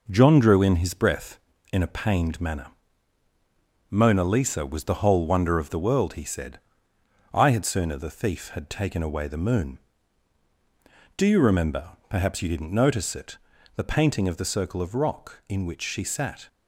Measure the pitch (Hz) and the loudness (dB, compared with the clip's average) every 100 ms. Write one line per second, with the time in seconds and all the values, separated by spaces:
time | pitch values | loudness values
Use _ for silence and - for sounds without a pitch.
0 | - 95 131 156 110 98 98 87 87 - | -2 6 8 8 8 6 6 2 0 0
1 | 107 73 - - _ _ _ 98 85 - | 0 0 -8 -20 _ _ _ -4 -4 -4
2 | 110 92 82 78 82 76 - _ _ _ | -2 0 -2 -4 -6 -6 -12 _ _ _
3 | _ _ _ _ _ _ _ _ _ 101 | _ _ _ _ _ _ _ _ _ 4
4 | 113 98 90 117 135 - 69 76 - 92 | 4 4 2 0 0 -4 -6 -6 -4 0
5 | 104 92 80 90 85 82 76 85 98 135 | 2 2 2 0 2 0 -2 -4 -2 -2
6 | 87 - 76 - 65 - _ _ _ _ | -2 -6 -12 -12 -12 -16 _ _ _ _
7 | _ _ _ - 139 113 - 98 82 71 | _ _ _ 2 2 2 -2 -2 -2 -4
8 | 78 - 113 82 - - 73 - 95 90 | -10 -6 -4 -4 -10 -12 -12 -6 -4 -4
9 | 78 76 73 73 98 123 69 67 _ _ | -4 -4 -6 -4 0 0 -2 -10 _ _
10 | _ _ _ _ _ _ _ _ _ _ | _ _ _ _ _ _ _ _ _ _
11 | _ - 202 208 120 92 80 69 85 - | _ 0 2 6 6 4 2 -2 -10 -20
12 | _ 95 92 - 90 82 78 104 139 113 | _ -2 -2 -2 -4 -4 -4 2 2 0
13 | 85 - - - _ _ _ - - - | -6 -10 -14 -20 _ _ _ -10 -4 0
14 | 156 - 95 82 90 104 92 92 87 117 | 0 0 -2 -2 -4 -4 -4 -6 -6 -4
15 | 147 - - - - 98 87 82 - - | -4 -6 -18 -20 -8 -6 -4 -6 -8 -8
16 | 90 - 131 - - _ | -8 -6 -8 -10 -20 _